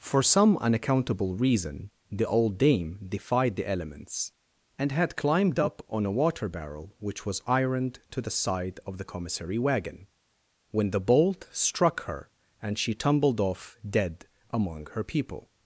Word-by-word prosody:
For 135 -1 +2
some 200 +5 +8
unaccountable 115 -5 0
reason 100 - 0 0.2
the 110 +2 -1
old 110 -4 +2
dame 100 - +3
defied 120 +4 0
the - - -4
elements 80 -7 -5 0.4
and 140 +1 -1
had 170 +4 0
climbed 170 +5 +2
up - - -1
on 110 -1 -1
a - - -2
water 130 -2 0
barrel 80 +1 -11
which 105 -2 -7
was 95 -2 -4
ironed 130 0 0
to - - -6
the 110 -3 -5
side 95 -1 -1
of 95 -2 -9
the 95 - -8
commissary 90 +3 -5
wagon, 120 -7 -2 0.6
when 105 -2 +1
the 100 - 0
bolt 155 - +3
struck - - +3
her - - -9 0.3
and 105 0 -4
she 110 +1 0
tumbled 145 -1 +2
off 95 -2 -3
dead 100 -5 -1 0.2
among 85 -9 -3
her - - -3
people. - - -5
110 Hz, 155 wpm, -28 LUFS, 95-130 Hz, 0.6 s, some